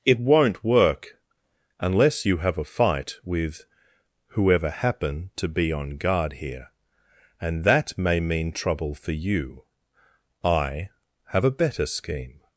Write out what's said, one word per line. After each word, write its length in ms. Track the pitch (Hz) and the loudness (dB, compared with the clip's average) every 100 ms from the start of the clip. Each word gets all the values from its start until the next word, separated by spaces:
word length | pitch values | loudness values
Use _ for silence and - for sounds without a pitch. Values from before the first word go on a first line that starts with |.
"It 140 | - 120 | 4 2
won't 440 | 123 156 131 92 | 4 4 4 0
work, 560 | 110 123 87 71 - _ _ _ _ _ _ _ | 2 4 4 2 -12 _ _ _ _ _ _ _
unless 480 | 92 95 147 - 101 | 0 2 2 2 0
you 120 | 87 | 0
have 200 | 92 82 | 0 -4
a 60 | |
fight 520 | 76 - 117 71 - - | -8 0 0 0 -6 -14
with 420 | 90 87 80 73 - _ _ _ _ _ _ | -6 -4 -4 -8 -20 _ _ _ _ _ _
whoever 420 | - 95 90 80 | 0 4 4 0
happen 600 | - 123 - 76 73 92 - | -2 -4 -2 -4 -4 -10 -6
to 120 | 85 | -4
be 240 | 82 82 | -2 -2
on 260 | 76 71 71 | -2 -6 -4
guard 360 | 92 92 78 | -2 0 -2
here 360 | - 73 65 65 _ _ _ _ _ _ _ | -6 -10 -10 -16 _ _ _ _ _ _ _
and 240 | 85 82 | -4 0
that 340 | 85 143 - - | 2 2 0 -2
may 220 | 90 85 | 0 2
mean 320 | 85 82 82 | 2 0 -2
trouble 420 | - 90 80 78 | -2 -4 -2 -4
for 180 | 76 - | -6 -6
you. 520 | 78 92 95 67 65 _ _ _ _ _ _ _ _ | -4 -2 -2 -2 -12 _ _ _ _ _ _ _ _
I 460 | 87 82 69 73 95 _ _ _ _ | 0 2 0 -6 -10 _ _ _ _
have 180 | 95 | 0
a 60 | 127 | 0
better 360 | 131 160 - 76 | 2 -2 0 -4
scheme." 540 | - - 76 64 73 _ | -4 -6 -8 -10 -16 _